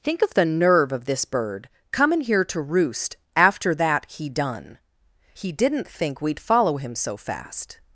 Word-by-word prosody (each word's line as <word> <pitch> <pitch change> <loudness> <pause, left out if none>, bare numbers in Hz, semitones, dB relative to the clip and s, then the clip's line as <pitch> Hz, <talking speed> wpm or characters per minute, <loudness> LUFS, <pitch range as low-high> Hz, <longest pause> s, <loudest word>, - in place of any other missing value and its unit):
Think 315 +4 -3
of 440 - +2
the 190 - +4
nerve 165 -2 +4
of 125 -2 -5
this 135 -1 -1
bird 110 -3 -5 0.2
comin' 310 +4 +3
here 215 -8 +2
to 165 - -4
roost 170 +5 -1 0.2
after 180 0 +5
that 155 -3 0
he 150 -2 -9
done." 130 -5 -6 0.5
"He 190 - -8
didn't 260 - 0
think 150 -5 -6
we'd 150 0 -3
follow 225 -10 +3
him 125 -4 -9
so 110 -3 -3
fast." 105 - -9
160 Hz, 175 wpm, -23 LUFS, 135-195 Hz, 0.5 s, after